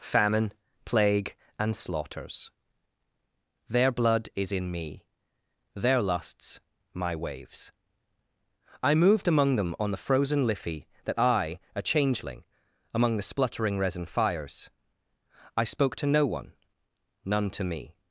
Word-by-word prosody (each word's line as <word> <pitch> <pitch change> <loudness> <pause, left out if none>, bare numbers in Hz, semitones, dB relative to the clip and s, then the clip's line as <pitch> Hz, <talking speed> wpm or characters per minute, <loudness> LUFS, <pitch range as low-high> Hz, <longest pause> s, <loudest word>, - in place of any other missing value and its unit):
Famine, 110 0 +3 0.3
plague 105 -3 +2 0.2
and 110 +1 0
slaughters. 75 -4 -2 1.2
Their 125 +3 +4
blood 115 -2 +2
is 100 0 0
in 90 -2 -2
me, 80 -4 -7 0.7
their 125 +5 +3
lusts 90 -4 -3 0.3
my 90 -2 -3
waves. 70 -5 -6 1.1
I 145 +4 +4
moved 190 +5 +5
among 140 -5 +4
them 85 -5 -1
on 105 -1 0
the 95 - -5
frozen 140 0 +3
Liffey, 85 -8 -4 0.2
that - - -3
I, - - +2 0.2
a - - -3
changeling, 130 - +1 0.5
among 115 0 +3
the 105 - -2
spluttering 110 -2 +1
resin 90 -3 -2
fires. - - -1 0.8
I 115 - +3
spoke 135 +4 +1
to 145 - 0
no 150 +1 +5
one: 135 - -5 0.7
none 105 0 0
to 100 - -2
me. 85 -8 -6
105 Hz, 125 wpm, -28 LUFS, 90-130 Hz, 1.2 s, moved